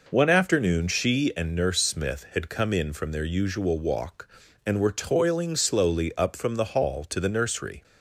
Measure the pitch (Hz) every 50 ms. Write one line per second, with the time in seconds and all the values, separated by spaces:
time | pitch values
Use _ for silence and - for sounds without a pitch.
0 | _ - - 120 147 156 175 185 185 - 175 147 113 90 85 82 82 87 - -
1 | - 123 127 135 147 139 - - 85 82 82 85 87 92 92 - - - - 85
2 | 76 65 - - - - - - 80 - - - 110 107 104 87 76 76 76 -
3 | 78 78 78 76 78 80 87 95 101 95 95 110 98 90 82 80 80 80 69 57
4 | 62 - _ - - _ - - - - _ _ _ 104 104 101 101 104 101 -
5 | - - 139 170 170 170 170 170 170 170 160 - - - - 110 92 85 85 82
6 | 82 82 - - 87 87 - - - 120 117 113 113 - - 131 131 69 65 73
7 | 76 - - - 85 98 107 110 117 113 - - - 50 - - _ _ _ _